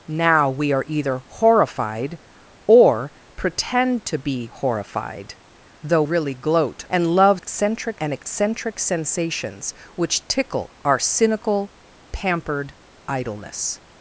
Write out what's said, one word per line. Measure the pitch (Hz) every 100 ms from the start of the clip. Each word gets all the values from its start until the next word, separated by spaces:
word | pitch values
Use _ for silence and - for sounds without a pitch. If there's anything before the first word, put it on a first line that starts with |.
| -
Now | 156 165 160 139
we | 135 147
are | 135 131
either | 156 139 127 -
horrified | - 220 226 151 - 110 110 139 170 - - - - -
or | 240 185 113 139 - -
pretend | - 185 - - 247 254 240
to | - 147
be | 143 131 117
horrified, | - 135 110 98 110 113 - - - - - - -
though | 147 165
really | 147 170 147
gloat | 127 147 165 135 - -
and | 180 170
love | 175 196
eccentric | 185 - - 202 226 - 214
and | 151
eccentric | 139 - - 208 226 233 -
sensations | - 175 151 - 165 - 110 98 - - - -
which | 170 - -
tickle | - - - - - 143
our | 131
cynical, | - - 226 214 - 202 202 - - - -
pampered | - 196 170 156 143 139 - - - -
idleness. | 135 120 104 90 - - - - -